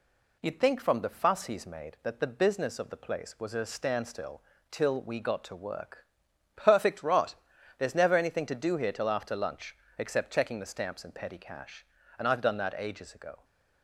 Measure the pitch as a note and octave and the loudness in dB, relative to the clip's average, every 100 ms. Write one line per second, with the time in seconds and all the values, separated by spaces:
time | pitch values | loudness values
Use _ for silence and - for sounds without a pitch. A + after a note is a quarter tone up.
0 | _ _ _ _ - D#3 C4 B3 - A#2 | _ _ _ _ -6 2 2 4 2 2
1 | G2+ - E3+ F#3+ - G#2 F#2 D#2+ D2+ - | 0 2 2 2 -4 -8 -8 -10 -12 -8
2 | - - C#3 A#2+ F#3+ G3+ C3 - - - | -8 -4 -4 4 2 4 -4 -4 -8 -10
3 | - G2+ - - A2 A2+ A2 - C#3 B2 | -6 -6 -6 -8 -6 -4 -4 -4 -2 -2
4 | A#2 - C#2 D2 _ _ _ - D3 C3 | -4 -8 -10 -12 _ _ _ 2 2 2
5 | A2+ A#2 A2 G#2 - F#2 G2+ - - - | -4 -4 -2 -2 -6 -10 -6 -6 -8 -16
6 | _ _ _ _ _ - - G3+ G3 - | _ _ _ _ _ 4 6 8 4 0
7 | D3 F3 - - _ _ - - C3 E3 | 2 2 2 -6 _ _ -20 -4 -2 4
8 | F3 F3 E3+ E3 D3 B2+ E3 E3+ A2 - | 6 6 4 -2 -2 0 0 2 0 0
9 | A2 G#2 - G2+ F#2+ D2 - - _ - | 0 0 -2 -2 -2 -4 -14 -16 _ -8
10 | A2 A#2+ - - C3 A2+ F#2+ - F#2+ F#2 | 0 0 2 0 0 -4 -8 -6 -6 -6
11 | F2 - F#2 F2 - D2 C2+ - _ _ | -14 -10 -10 -10 -14 -14 -14 -18 _ _
12 | _ - A2+ B2+ A2+ G#2 F#2+ - G#2+ G2 | _ -4 0 2 2 2 -4 -2 -6 -8
13 | F#2+ - - - _ _ _ _ | -14 -14 -16 -16 _ _ _ _